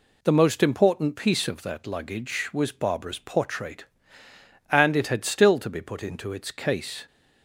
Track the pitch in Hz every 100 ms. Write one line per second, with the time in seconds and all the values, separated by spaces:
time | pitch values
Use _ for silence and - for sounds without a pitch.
0 | _ _ - 156 160 - 156 127 196 175
1 | 151 147 214 180 - 87 95 78 - 92
2 | 80 104 123 - - 143 143 - 104 82
3 | - - - 175 123 - 90 - - _
4 | _ - - - _ _ _ 143 151 151
5 | - 117 - - 208 156 110 82 - 95
6 | 98 92 101 98 - - - - - -
7 | - _ _ _